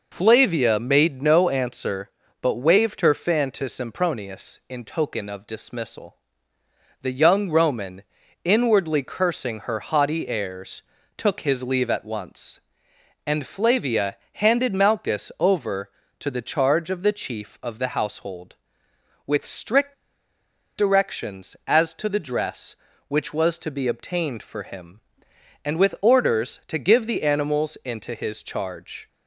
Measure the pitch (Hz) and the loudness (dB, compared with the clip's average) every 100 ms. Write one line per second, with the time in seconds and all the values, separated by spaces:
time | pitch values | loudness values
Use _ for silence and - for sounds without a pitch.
0 | _ - 196 247 247 165 120 107 123 143 | _ 2 6 6 6 2 2 2 4 4
1 | 160 131 147 160 180 135 123 - 110 95 | 4 2 4 4 4 0 -2 -4 -4 -4
2 | 98 _ _ _ 127 113 139 196 226 - | -8 _ _ _ -2 2 4 4 4 2
3 | 165 143 - 160 135 - 135 - 120 - | 2 2 0 0 0 -4 -6 -4 -6 -2
4 | 175 120 98 95 - - _ 123 117 - | -2 -2 -8 -10 -14 -16 _ -12 -6 -2
5 | 151 113 101 101 - 110 - 120 113 - | -2 -2 -6 -10 -10 -10 -8 -6 -6 -8
6 | 85 _ _ _ _ _ _ _ _ _ | -14 _ _ _ _ _ _ _ _ _
7 | 131 131 156 202 196 156 165 120 95 92 | -6 4 4 4 2 2 2 0 -8 -10
8 | _ _ _ _ 165 220 240 208 160 151 | _ _ _ _ 0 2 4 2 2 -2
9 | 127 - 180 - 127 110 - 110 - 156 | -2 -2 0 0 -6 -6 -4 -6 0 2
10 | 143 165 123 113 98 92 95 - _ _ | 2 0 -2 -4 -4 -8 -12 -12 _ _
11 | _ - 214 - 151 127 123 131 117 110 | _ -2 -2 0 -2 -2 0 0 0 -2
12 | 107 107 90 - - - _ _ _ _ | -2 -6 -6 -12 -14 -14 _ _ _ _
13 | _ _ - 151 135 - 226 262 143 110 | _ _ -4 -4 -4 0 2 2 0 0
14 | 101 - _ - 214 233 247 190 202 220 | -2 -6 _ 0 2 2 0 2 2 2
15 | - 104 - - 175 180 117 98 98 _ | -2 -4 -4 0 2 2 -2 -6 -8 _
16 | _ _ 147 123 - - 135 160 165 180 | _ _ -6 -4 -4 0 2 2 0 -2
17 | 196 208 - 110 104 - 123 110 127 135 | -2 -2 -8 -8 -8 -10 -10 -6 -4 -2
18 | 107 - 101 90 90 _ _ _ _ _ | -4 -4 -10 -12 -14 _ _ _ _ _
19 | _ _ - 143 - - - 254 277 _ | _ _ -2 -2 0 -4 2 0 0 _
20 | _ _ _ _ _ _ _ - 107 196 | _ _ _ _ _ _ _ -2 2 4
21 | 196 - 113 95 - - - 156 165 - | 2 -6 -8 -8 -12 -12 2 2 2 -4
22 | 214 196 147 120 95 - - - _ _ | -2 -2 -2 -2 -2 -4 -10 -12 _ _
23 | _ 147 - 151 165 165 156 139 123 113 | _ -2 -2 0 0 0 -6 -2 -2 -2
24 | - 180 160 117 - 107 - 95 87 98 | -4 -4 -2 -6 -8 -10 -10 -12 -14 -20
25 | _ _ _ _ _ _ 147 160 190 - | _ _ _ _ _ _ -4 2 0 4
26 | 220 254 143 113 123 - - 156 123 233 | 4 6 4 0 -2 -8 -8 -4 4 4
27 | 220 226 151 147 147 147 151 - 127 113 | 2 0 2 2 2 0 -2 -6 -6 -6
28 | - 117 110 110 - 117 95 90 92 - | -6 -4 -4 -4 -6 -4 -4 -8 -12 -16
29 | - _ | -16 _